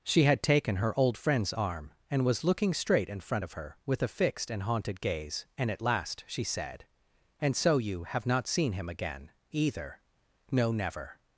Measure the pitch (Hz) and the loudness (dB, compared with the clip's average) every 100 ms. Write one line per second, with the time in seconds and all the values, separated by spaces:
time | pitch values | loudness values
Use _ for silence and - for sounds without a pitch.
0 | - 170 143 139 - 147 - 95 110 - | 4 4 6 4 4 4 4 0 0 4
1 | 131 113 - 135 101 113 98 82 76 _ | 2 2 0 2 0 0 -2 -2 -10 _
2 | _ 139 127 123 160 180 202 170 - 165 | _ 2 2 2 2 2 0 0 2 2
3 | 92 98 - 110 87 - 76 - - 135 | 2 -8 -4 -4 -4 -8 -10 -10 -2 0
4 | 120 - 139 - - 107 98 117 - 92 | -2 0 0 0 -6 -4 -2 -2 -2 -4
5 | 104 80 76 - - - 120 101 117 110 | -2 -2 -4 -10 -10 -4 -2 0 0 0
6 | - - - - 110 - 76 64 - _ | -2 -12 -8 -6 -4 -4 -6 -10 -18 _
7 | _ _ _ _ 147 123 175 143 104 90 | _ _ _ _ -2 2 4 4 2 -4
8 | 85 123 120 127 - - 147 95 87 85 | -4 -4 0 0 0 0 0 -2 -6 -6
9 | 82 69 73 _ _ 151 151 - 69 - | -6 -6 -14 _ _ -2 -2 -2 -10 -12
10 | _ _ _ _ _ 131 117 113 90 78 | _ _ _ _ _ 2 2 0 -2 -4
11 | 71 - _ | -12 -16 _